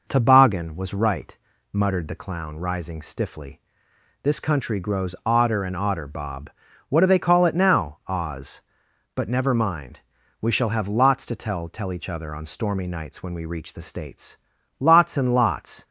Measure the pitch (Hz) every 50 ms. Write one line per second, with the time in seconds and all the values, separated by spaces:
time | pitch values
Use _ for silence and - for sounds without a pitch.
0 | _ _ - 135 117 131 131 131 135 120 92 87 82 82 78 85 95 92 - 98
1 | 110 110 95 73 - - - _ _ _ _ _ _ _ - 104 101 101 92 90
2 | 82 76 85 - - - 90 85 80 76 76 78 87 87 90 90 85 85 82 80
3 | 78 - - - 110 - - 76 71 67 67 _ _ _ _ _ _ _ _ _
4 | _ _ _ _ - 139 147 - - - 151 139 - - 110 98 90 104 101 95
5 | 95 90 92 - _ 110 117 120 120 113 113 101 95 92 92 87 101 104 98 85
6 | 73 71 73 78 73 71 69 69 71 - _ _ _ _ - _ _ _ 135 156
7 | 185 175 190 180 - 175 175 175 180 170 - 170 190 196 170 113 80 73 76 _
8 | _ - 92 90 85 78 69 67 67 - - - _ _ _ _ _ _ _ _
9 | _ _ _ - 117 92 123 127 127 135 123 117 110 101 87 78 69 60 - -
10 | _ _ _ _ _ _ _ _ - 117 - - 123 107 110 113 98 101 104 117
11 | 131 135 131 - - - 117 - - 113 98 87 85 82 - - 107 95 92 87
12 | - - 87 80 80 76 76 76 80 80 - - 117 104 101 95 92 90 87 82
13 | 78 71 - - - 90 87 85 82 80 85 82 78 - - 82 80 - - 90
14 | 78 69 - - - - - _ _ _ _ _ _ _ _ _ 135 156 165 170
15 | 170 - - 139 127 123 120 123 120 98 73 58 - - - - - _